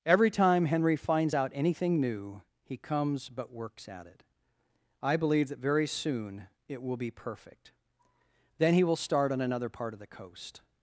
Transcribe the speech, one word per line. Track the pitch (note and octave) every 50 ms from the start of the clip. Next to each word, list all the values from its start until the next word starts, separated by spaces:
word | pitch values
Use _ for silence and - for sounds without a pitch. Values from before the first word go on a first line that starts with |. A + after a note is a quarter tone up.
| _
"Every | D#3+ F3 G3 A3+ A3
time | G#3+ - G3 F3+ F3+ F3 F3
Henry | D3 D#3+ E3 E3 E3 D#3+
finds | C#3+ - - D#3+ D#3 D#3+ D3+ D3+
out | C#3+ C3 C3+ -
anything | C#3 D3 F3 E3+ - F3+ F3 F3 D#3
new, | C3+ B2 A2+ G2+ G2+ G2+ G2 G2 - _ _ _ _
he | _ C3+
comes | B2 - - D#3 D3 D3 D3 C#3+ C3+ - -
but | B2 B2 A#2+ -
works | B2+ A2+ A2+ A2 _ - - -
at | G2 F2+ F2
it. | F2 F2 _ _ _ _ _ _ _ _ _ _ _ _ _ _ _ _ _
I | - C3+ D3+
believe | E3 D#3+ D3+ D3+ D3+ D3 C3
that | C#3+ A#2+
very | B2 C#3 D3 D3+ D#3
soon | C#3+ - - - D#3+ C3+ A#2 G#2+ G2+ G2 G2 F#2+ - _ _ _
it | - C#3+ B2
will | C3 B2+ B2
be | A#2+ B2 A2+
perfect. | - - - B2 G#2+ - - - - _ _ - _ _ _ _ _ _ _ _ _ _ _ _ _ _ _ _ _ _
Then | D#3 E3 E3+
he | F3+ F3+
will | E3 E3
start | - - - D#3+ C#3+ C#3 C3+
on | C3+ C3
another | C3 B2 B2 A#2+ B2 A2+
part | - - A#2+ A2+ A2
of | G2+
the | G#2+
coast." | _ - - G2+ F2+ G2+ - - - - - _ _ _ _